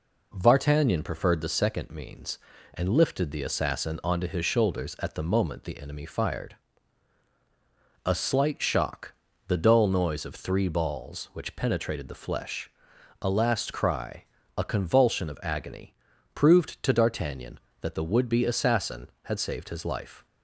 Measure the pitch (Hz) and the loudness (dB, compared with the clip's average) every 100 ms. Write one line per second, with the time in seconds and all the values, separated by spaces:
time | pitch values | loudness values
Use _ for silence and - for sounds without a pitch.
0 | _ _ _ 98 107 135 - 151 143 85 | _ _ _ 4 6 6 4 4 4 2
1 | 76 87 92 85 80 - 107 - - 76 | -2 0 2 2 0 0 0 -2 -8 -10
2 | 58 50 - - - - - - 90 127 | -10 -12 -12 -12 -16 -20 -16 -4 0 4
3 | 165 - 82 76 67 - 73 67 80 80 | 2 2 -4 -2 -4 -2 -2 -2 -4 -4
4 | 87 85 85 90 - 120 107 64 67 - | 0 0 0 -2 0 2 0 0 -8 -6
5 | 82 - 80 110 85 - - - 71 73 | -6 -4 0 0 0 -4 -10 -10 -8 -8
6 | 73 - 107 60 - - _ _ _ _ | -8 -2 -2 -2 -10 -16 _ _ _ _
7 | _ _ _ _ _ _ _ _ _ _ | _ _ _ _ _ _ _ _ _ _
8 | - 90 - 131 147 - - 92 76 - | -2 -2 0 2 0 -2 0 2 0 -4
9 | - _ _ _ - 87 101 117 104 92 | -18 _ _ _ -2 2 6 6 6 2
10 | 87 76 - - - 95 95 82 78 69 | 2 -2 -8 -8 -2 0 2 0 -2 -4
11 | 62 - - - - - 127 87 - 73 | -10 -14 -12 -10 -10 -6 -2 -2 -2 -6
12 | 65 - - 80 - - - _ _ - | -8 -10 -4 -4 -4 -10 -12 _ _ -20
13 | - _ 98 98 117 113 - - 92 69 | -20 _ 0 2 2 0 -4 0 0 0
14 | 57 - _ _ _ - 92 104 87 131 | -6 -12 _ _ _ -6 -2 0 4 6
15 | 123 - 85 73 82 76 71 53 52 _ | 4 2 -6 -6 -4 -4 -6 -14 -16 _
16 | _ _ _ - 151 180 165 - - 120 | _ _ _ 2 6 6 4 -4 0 4
17 | 117 - 76 67 60 65 _ _ 82 - | 2 2 -4 -4 -10 -14 _ _ -6 -4
18 | 80 110 123 117 120 - 131 113 - 58 | 0 0 2 0 0 0 0 0 -2 -10
19 | - _ - 107 - 65 - 82 85 65 | -12 _ -6 -4 -4 -6 -6 -6 -4 -6
20 | - - _ _ | -8 -20 _ _